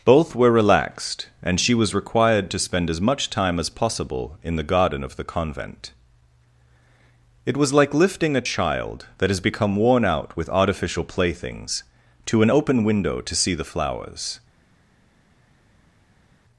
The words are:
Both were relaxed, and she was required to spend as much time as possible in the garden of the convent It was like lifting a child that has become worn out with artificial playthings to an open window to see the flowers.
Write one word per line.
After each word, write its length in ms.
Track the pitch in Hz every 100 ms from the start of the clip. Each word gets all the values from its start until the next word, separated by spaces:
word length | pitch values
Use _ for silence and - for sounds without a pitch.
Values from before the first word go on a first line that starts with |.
Both 300 | - 139 165
were 180 | 113 123
relaxed, 760 | 117 104 85 53 - - - - _
and 160 | - 90
she 160 | -
was 180 | 117 104
required 580 | 98 - 117 113 110 92
to 80 | 95
spend 300 | - 92 85
as 120 | 82
much 300 | 104 139 -
time 280 | - 92 87
as 100 | 80
possible 680 | - 113 - 73 65 62 78
in 100 | 85
the 140 | 82 78
garden 340 | 90 90 71
of 140 | 65 -
the 80 |
convent 680 | 71 87 80 65 50 - - _ _ _ _ _ _ _ _ _ _ _ _ _ _ _
It 120 | - 131
was 160 | 143
like 200 | 147 143
lifting 440 | 143 196 - 160 135
a 120 | -
child 600 | - 85 67 55 57 - -
that 140 | 95
has 80 | 95
become 360 | 107 - 104
worn 300 | 101 117 127
out 320 | 101 76 - -
with 140 | 80
artificial 520 | 95 98 92 90 -
playthings 800 | 80 - 87 80 62 57 53 - - _ _ _ -
to 160 | 113
an 80 | 110
open 340 | 147 151 127
window 380 | 107 107 82 62
to 140 | - 82
see 180 | -
the 100 | 80
flowers. 760 | 76 82 71 58 50 - - - _ _ _ _ _ _ _ _ _ _ _ _ _ _ _ _ _ _ _ _ _